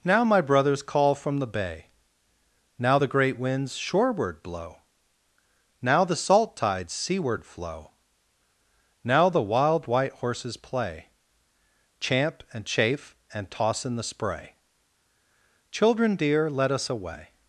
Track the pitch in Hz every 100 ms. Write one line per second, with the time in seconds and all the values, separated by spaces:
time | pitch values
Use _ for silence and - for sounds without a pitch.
0 | 180 208 233 202 139 139 139 139 - 147
1 | 143 143 151 143 127 104 92 80 - _
2 | _ _ _ _ _ _ _ - 123 139
3 | 139 139 135 120 127 135 135 - - 180
4 | 262 196 98 80 92 85 82 80 _ _
5 | _ _ _ _ _ _ _ _ 127 151
6 | 185 160 - 196 220 - 107 95 87 -
7 | - 190 139 101 - - 85 78 76 _
8 | _ _ _ _ _ _ _ _ _ _
9 | 120 139 180 170 101 117 147 160 117 123
10 | 135 - 123 120 123 110 - 127 104 80
11 | - _ _ _ _ _ _ _ _ _
12 | - 131 151 - - 117 - - 113 143
13 | - _ _ 107 92 - 110 110 131 117
14 | 107 - 107 80 - _ _ _ _ _
15 | _ _ _ _ _ _ _ - 220 226
16 | 226 190 147 151 156 135 135 135 - 120
17 | 90 76 78 _